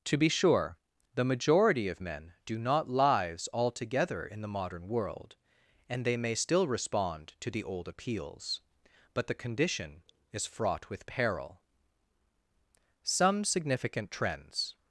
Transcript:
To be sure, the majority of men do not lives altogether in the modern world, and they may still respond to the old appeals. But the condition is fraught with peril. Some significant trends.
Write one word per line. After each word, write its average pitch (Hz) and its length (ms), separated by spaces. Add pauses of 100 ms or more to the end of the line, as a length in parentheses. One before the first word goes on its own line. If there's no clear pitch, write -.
To - 120
be 156 120
sure, 98 480 (380)
the 127 80
majority 131 640
of 87 140
men 82 320 (120)
do 110 120
not 127 320
lives 123 640
altogether 120 720
in 104 160
the 104 60
modern 92 400
world, 104 480 (540)
and 123 160
they 120 120
may 117 180
still 175 320
respond 92 760
to 117 100
the 107 120
old 87 240
appeals. - 720 (520)
But 120 140
the 120 60
condition 101 680 (280)
is 104 140
fraught 92 440
with - 160
peril. 90 560 (1400)
Some 196 400
significant 131 680
trends. 76 640 (160)